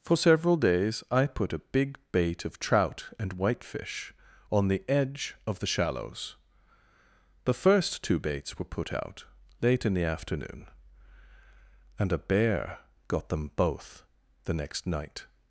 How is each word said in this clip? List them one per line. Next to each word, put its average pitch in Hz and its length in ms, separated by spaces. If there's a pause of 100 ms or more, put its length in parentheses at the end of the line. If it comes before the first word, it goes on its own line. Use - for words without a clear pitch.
For 170 160
several 165 400
days 104 540
I 131 160
put - 260
a 80 60
big 139 400 (120)
bait 87 320
of - 160
trout - 600
and 95 140
whitefish - 800 (380)
on 101 160
the 95 220
edge 139 460 (100)
of 101 140
the 98 80
shallows. 65 680 (1080)
The 127 80
first - 500
two 85 160
baits 71 380
were - 160
put - 180
out - 340 (360)
late 123 240
in 104 80
the 90 100
afternoon, - 680 (1300)
and 95 120
a 85 60
bear 95 600 (280)
got - 220
them 78 260
both - 480 (420)
the - 100
next 76 320
night. 76 400 (240)